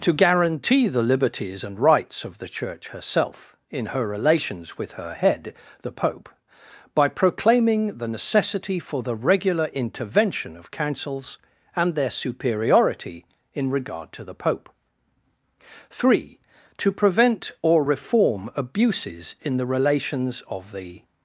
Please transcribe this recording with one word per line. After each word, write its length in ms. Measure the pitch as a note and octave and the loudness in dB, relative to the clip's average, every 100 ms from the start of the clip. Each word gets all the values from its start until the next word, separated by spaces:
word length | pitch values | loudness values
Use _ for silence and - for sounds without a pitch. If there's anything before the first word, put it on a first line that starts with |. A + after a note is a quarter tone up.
To 120 | - | 0
guarantee 720 | D#3 F3+ F3+ E3+ D#3 - C4+ A#3 | 4 4 4 2 0 2 2 4
the 160 | B2 | 2
liberties 600 | A#2 C3+ B2+ - G2 F#2+ | 2 2 2 0 -8 -8
and 160 | G2+ G2+ | -10 2
rights 460 | D3 C#3 F2+ - | 4 4 0 -12
of 140 | G#2 F2+ | -12 -12
the 100 | F#2 | -12
church 400 | - A2+ E2 - | -8 -8 -8 -12
herself 720 | F#2 - E3+ - - - _ _ | -14 -2 0 -2 -6 -20 _ _
in 180 | C#3+ A2+ | -8 -4
her 200 | C3+ A2 | -4 -4
relations 720 | G#2 C3+ E3 - F2+ E2+ - | 0 2 2 0 -10 -12 -10
with 140 | G2+ | -10
her 220 | - E2+ | -8 -10
head, 400 | E2+ F#3 F#2 F2 - - - | 0 0 0 -8 -14 -20 -12
the 100 | - | -12
pope, 380 | - E3 - - _ _ _ - - _ | -4 -4 -4 -18 _ _ _ -20 -20 _
by 160 | - C#3+ | 0 0
proclaiming 880 | - F#3 F3 G#3+ B3 A3+ A3 G#3+ - | 4 0 4 4 4 4 2 0 -4
the 100 | A#2 | -6
necessity 720 | A2+ - A3 - G3 - F#3 | -6 0 0 2 -6 -4 -4
for 220 | - C3+ | -4 -4
the 120 | A#2+ | -4
regular 520 | A2+ C3 F#3+ F#3+ E3+ D#3 | -2 2 2 2 0 -2
intervention 920 | C#3 A#2+ - A2 B2+ A3 - F#2 E2 | -2 -6 -4 0 0 0 -4 -10 -14
of 160 | - | -18
councils 680 | - D3 C#3+ D3 C#3 C3+ - _ _ _ - | -6 -4 -4 -6 -8 -10 -20 _ _ _ -2
and 200 | F3 D3+ | 0 0
their 140 | C3 | -2
superiority 1160 | - C3+ A#2+ C3 G#2+ A2+ G3+ F#3+ - G2+ E2+ _ _ _ | -2 -6 -2 -2 0 4 4 4 -2 -10 -14 _ _ _
in 180 | D3 C3+ | -4 -2
regard 440 | C#3 B2 E2 D#2+ | -2 -4 -10 -12
to 100 | - | -14
the 100 | F#2 | -14
pope; 360 | F2+ E3 A#2 - _ _ _ _ _ _ _ _ _ - - _ | -4 -2 -2 -8 _ _ _ _ _ _ _ _ _ -20 -20 _
three. 500 | - B3+ F#3 D2 - _ _ _ - | 0 2 2 0 -20 _ _ _ -2
To 140 | G3+ | -2
prevent 640 | F#3+ G3+ F3+ B3 G#3 - - | 2 2 4 2 2 -6 -2
or 200 | E3 E3 | 2 4
reform 680 | C#3+ C3+ - A#3 E3 G2+ G2+ | 4 -2 2 4 4 2 -4
abuses 840 | - B2+ F#3+ A#3+ - - E2+ E2+ - | -6 -4 0 0 0 -6 -12 -16 -8
in 160 | D3 B2+ | -4 -2
the 100 | B2+ | 0
relations 800 | C3 C#3 D3 - C3+ B2+ A#2+ - | 0 2 0 -2 -4 -4 -6 -10
of 280 | G2 G2 | -10 -8
the 320 | G2+ F2+ F2+ _ _ | -12 -10 -16 _ _